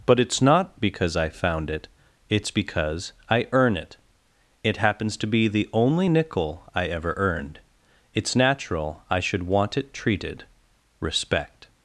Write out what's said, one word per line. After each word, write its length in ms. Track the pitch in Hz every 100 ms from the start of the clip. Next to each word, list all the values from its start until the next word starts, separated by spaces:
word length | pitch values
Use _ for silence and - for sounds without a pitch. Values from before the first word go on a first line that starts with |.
But 140 | - 123
it's 220 | 123 -
not 420 | 131 165 - -
because 360 | 104 - 90 82
I 120 | 80
found 420 | - 90 80 76
it. 180 | 78 - _ _ _ _
It's 220 | 104 -
because 640 | 107 - 90 78 80 - _ -
I 180 | 117 -
earn 240 | 131 127 90
it. 220 | 78 - _ _ _ _ _ _
It 140 | 110 101
happens 400 | 110 104 107 -
to 100 | 110
be 200 | 113 110
the 220 | 104 -
only 380 | 110 123 165 185
nickel 560 | 160 160 - 78 76 -
I 120 | 90 87
ever 260 | 85 82 87
earned. 440 | 98 80 71 78 _ _ _ _ _
It's 220 | - - 123
natural 680 | 127 139 - 85 76 78 _
I 100 | 92
should 240 | - 98
want 340 | 87 98 101 -
it 160 | -
treated 520 | - 120 101 - - - _ _ _ _ _
respect." 680 | 82 - - 85 73 _ - _